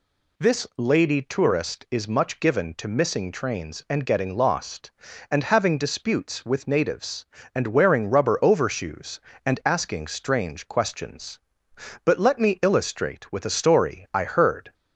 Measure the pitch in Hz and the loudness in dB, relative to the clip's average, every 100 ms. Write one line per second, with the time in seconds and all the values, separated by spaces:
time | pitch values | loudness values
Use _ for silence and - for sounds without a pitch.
0 | _ _ _ _ 185 247 - - 120 156 | _ _ _ _ 0 0 -6 -4 2 4
1 | 165 147 - - 156 87 85 - - 120 | 4 0 -2 2 2 2 -2 -10 -6 -6
2 | 107 117 160 - 160 117 85 80 107 117 | 0 0 -2 0 0 0 -4 -8 -6 -2
3 | 160 120 92 - 131 104 80 78 _ 143 | -2 -2 -6 -6 -6 -4 -8 -14 _ -4
4 | 127 104 95 95 127 78 - - - _ | 0 0 0 0 0 0 -6 -16 -20 _
5 | - - - 147 - 220 190 151 143 - | -20 -20 -2 -2 2 2 4 0 -2 -4
6 | 226 185 - - 113 135 - 147 127 67 | -2 -2 -4 -12 -4 -4 0 0 0 -4
7 | - - - - - 131 120 123 190 135 | -10 -14 -16 -20 -8 -6 0 4 4 4
8 | 104 135 127 104 151 196 113 - 85 76 | 4 2 4 4 4 4 0 -2 -8 -10
9 | - - _ - - 131 - 170 - 85 | -16 -18 _ -6 -4 0 0 -2 -4 -8
10 | 78 - - 131 87 71 - - 107 - | -8 -10 -2 -2 -2 -10 -4 -2 -2 -6
11 | - - - - _ _ _ - - - | -14 -14 -18 -20 _ _ _ -20 -20 -2
12 | - 175 214 285 220 - 185 175 - - | 0 4 2 4 0 2 2 2 0 -6
13 | 76 - - 98 107 - 160 156 80 78 | -6 -6 -8 -6 -4 0 4 4 2 -4
14 | - 98 - - 139 - - _ _ | -6 -4 -2 2 2 0 -14 _ _